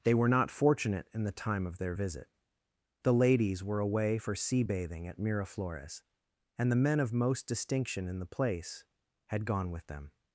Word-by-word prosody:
They 115 - +5
were 120 0 +5
not 125 +1 +4
fortunate 125 - +2
in 110 0 -3
the 105 - -2
time 100 -1 -3
of 90 0 -10
their 90 -2 -4
visit. 95 -2 -6 0.7
The 125 - +5
ladies 120 -7 +4
were 105 +1 -2
away 110 +2 +1
for 105 -2 -3
sea 125 +5 +1
bathing 90 -6 -4
at 90 0 -12
Miraflores, 95 -7 -5 0.6
and 120 +1 +2
the - - +3
men 145 +4 +4
of 130 -5 0
most 120 +2 +1
distinction 120 -5 -2
in 90 +1 -6
the 90 - -7
place 105 -5 -3 0.4
had 105 0 -3
gone 95 -5 -1
with 85 0 -10
them. 75 0 -12
105 Hz, 185 wpm, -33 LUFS, 90-120 Hz, 0.7 s, They